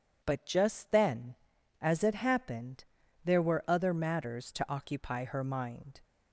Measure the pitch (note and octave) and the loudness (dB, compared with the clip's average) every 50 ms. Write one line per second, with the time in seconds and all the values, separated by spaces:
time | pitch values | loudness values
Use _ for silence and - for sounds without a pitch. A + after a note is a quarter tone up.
0 | _ _ _ _ _ - C#3+ - _ - - F3+ G3 A3 - - - _ - G#3+ | _ _ _ _ _ -2 -2 -2 _ 0 2 4 4 4 2 -4 -4 _ 4 6
1 | G#3+ D#3+ A#2+ A#2 A#2+ A#2+ B2 _ _ _ _ _ _ _ _ _ - D#3+ E3 D#3+ | 6 4 0 -4 -8 -12 -16 _ _ _ _ _ _ _ _ _ 2 2 2 4
2 | G#3 G#3+ G#3 G3+ A3+ C4 C4 B3 B3+ - A#2+ A#2 A#2 B2+ C3 - - _ _ _ | 4 2 2 2 0 2 2 0 0 -4 -8 -8 -8 -10 -12 -14 -18 _ _ _
3 | _ _ _ _ - E3+ F3+ F3+ E3 E3+ E3 D#3 - - F3 F3 F3+ F#3 F3 E3 | _ _ _ _ 0 2 2 4 4 2 0 0 2 2 0 2 2 0 0 0
4 | D#3+ D#3+ E3 E3 - A#2+ A#2+ B2 - - - - - - C#3+ C#3 - - D3 C3+ | 0 0 -2 -2 -4 -4 -8 -8 -10 -10 -6 -6 -4 -4 -4 -6 -4 -6 -6 -6
5 | - - C3 B2 B2+ A#2+ - C3+ C3 C3+ C3+ C3 B2+ A#2+ A#2+ A#2+ - C#3 C3 - | -4 -6 -4 -4 -4 -4 -4 -4 -4 -2 -2 -4 -4 -6 -8 -12 -16 -16 -18 -20
6 | - _ _ _ _ _ | -20 _ _ _ _ _